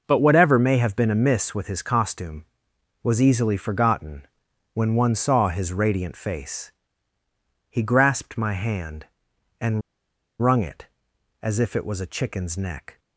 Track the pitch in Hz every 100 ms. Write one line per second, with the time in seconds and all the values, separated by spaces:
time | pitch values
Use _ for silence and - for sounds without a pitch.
0 | - 139 147 156 175 127 127 131 117 101
1 | 113 107 131 113 - 107 92 92 - 120
2 | 107 - 85 76 - _ _ _ _ _
3 | 123 113 135 120 113 101 - 104 117 101
4 | 78 71 - _ _ _ _ - 110 113
5 | 120 110 - 127 98 85 87 92 107 95
6 | 90 - 107 80 67 - - _ _ _
7 | _ _ _ _ _ _ _ - 110 123
8 | 139 131 - - 110 92 113 101 80 78
9 | - _ _ _ _ _ 117 107 - _
10 | _ _ _ - 123 127 80 - - _
11 | _ _ _ _ 113 107 117 - - 95
12 | 92 - 127 98 87 85 95 73 - _
13 | _